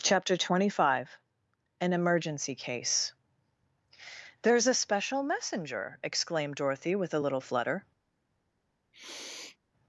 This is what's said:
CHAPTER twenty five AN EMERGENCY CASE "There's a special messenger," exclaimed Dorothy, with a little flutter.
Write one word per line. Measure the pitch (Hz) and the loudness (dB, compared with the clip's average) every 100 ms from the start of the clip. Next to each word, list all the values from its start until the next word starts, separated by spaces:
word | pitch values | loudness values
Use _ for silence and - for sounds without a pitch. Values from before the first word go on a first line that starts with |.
CHAPTER | - 190 - | 4 2 2
twenty | 180 - 180 202 - | 0 4 4 4 4
five | 151 127 127 - _ _ _ _ _ _ | 4 2 -2 -16 _ _ _ _ _ _
AN | 180 | 0
EMERGENCY | 175 175 175 160 143 - | 2 4 2 0 -6 -6
CASE | 131 - 120 - - - _ _ _ _ _ _ _ _ - - - - _ | -6 -6 -4 0 0 -2 _ _ _ _ _ _ _ _ -20 -18 -18 -20 _
"There's | 220 240 | 4 6
a | 233 | 6
special | 240 - 202 - 269 | 2 2 0 0 -2
messenger," | 277 415 - 269 147 113 - - | -2 -4 -4 -6 -4 -6 -6 -8
exclaimed | 151 - - 165 147 | -4 -4 0 0 -2
Dorothy, | 143 139 135 165 | -2 -2 0 -2
with | 202 175 | -2 0
a | 156 | 0
little | 143 131 | 0 -2
flutter. | - 127 120 175 _ _ _ _ _ _ _ _ _ _ _ - - - - - - _ _ _ | -2 -2 0 -4 _ _ _ _ _ _ _ _ _ _ _ -20 -16 -14 -14 -14 -16 _ _ _